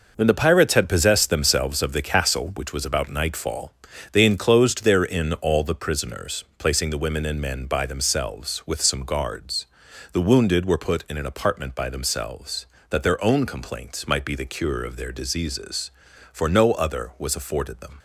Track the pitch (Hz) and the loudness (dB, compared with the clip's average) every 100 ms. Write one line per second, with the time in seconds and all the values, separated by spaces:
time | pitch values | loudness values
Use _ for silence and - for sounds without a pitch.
0 | _ - 113 104 151 180 160 120 95 87 | _ 2 4 6 6 6 6 4 4 4
1 | 104 104 - 80 69 69 65 73 69 71 | 6 4 2 2 2 2 0 -2 -2 -4
2 | - 92 - 65 64 98 - 71 67 71 | 0 0 2 -2 -4 -8 -8 -6 -2 -2
3 | 71 71 80 - - 58 - _ - - | -2 -2 -2 -2 -6 -6 -10 _ -20 -20
4 | - 101 110 98 - 117 123 - 110 95 | 0 4 4 4 4 6 6 4 4 4
5 | 85 90 78 82 80 76 76 80 - 73 | 2 0 -2 -2 0 0 0 -4 -4 -4
6 | 60 50 50 - - _ - - 80 76 | -6 -10 -10 -12 -12 _ 0 0 -2 -2
7 | 78 78 76 76 69 65 65 67 67 67 | -2 -2 -2 -4 -4 -6 -4 -4 -2 -4
8 | - - 58 50 - - - - - 65 | -2 -2 -4 -8 -10 -10 -6 -2 -2 -2
9 | 65 73 62 58 - - - _ - - | -4 -4 -4 -8 -8 -8 -8 _ -20 -20
10 | - 90 90 131 110 87 92 82 - 82 | -4 0 6 6 6 2 2 0 0 -4
11 | - 76 73 - 104 - 69 67 64 64 | -4 -8 -8 -2 -2 -2 -8 -6 -6 -6
12 | 65 62 55 - - - - _ _ 78 | -6 -6 -8 -12 -10 -12 -12 _ _ 0
13 | 90 87 104 139 127 67 - 58 62 - | 2 2 4 2 0 -6 -10 -10 -10 -10
14 | - 73 71 71 67 - 80 62 60 60 | -2 -2 -2 -6 -8 -4 -4 -2 -6 -10
15 | 62 65 65 85 85 - - - - _ | -10 -8 -6 -4 -4 -6 -8 -8 -10 _
16 | _ - - - 80 101 113 - 78 67 | _ -20 -20 -4 2 6 4 4 0 -2
17 | 62 - 73 73 - 71 69 - - - | -8 -8 -6 -6 -4 -4 -4 -10 -16 -18